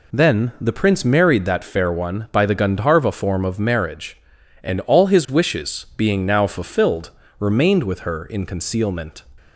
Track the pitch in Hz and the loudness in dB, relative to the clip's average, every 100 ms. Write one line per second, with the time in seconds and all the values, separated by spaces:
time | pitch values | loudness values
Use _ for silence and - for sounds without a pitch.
0 | _ 117 160 107 120 - 113 - 196 190 | _ 2 4 4 -2 -2 -4 0 2 2
1 | 120 139 180 120 90 90 - 98 90 85 | 2 4 4 2 0 -4 -2 -2 0 -2
2 | 87 101 110 107 104 101 101 98 127 160 | -4 -6 -2 0 2 2 0 2 2 4
3 | 123 - 98 95 95 92 107 120 85 76 | 2 -2 -2 0 -2 -2 -2 0 -2 -8
4 | - - _ _ _ _ - 92 - 147 | -16 -18 _ _ _ _ -6 -6 2 4
5 | 190 190 135 139 180 82 73 - - - | 6 2 2 0 0 -6 -8 -12 -14 -2
6 | 110 98 95 104 101 - 87 - 208 82 | 0 0 0 0 0 -4 -6 0 0 -2
7 | 82 _ _ _ 101 110 170 196 104 90 | -8 _ _ _ -2 2 2 0 -2 -6
8 | 90 80 82 107 87 90 - 113 107 87 | -6 -8 -8 -8 -8 -8 -6 -4 -2 -4
9 | 80 - - - - | -10 -16 -20 -20 -20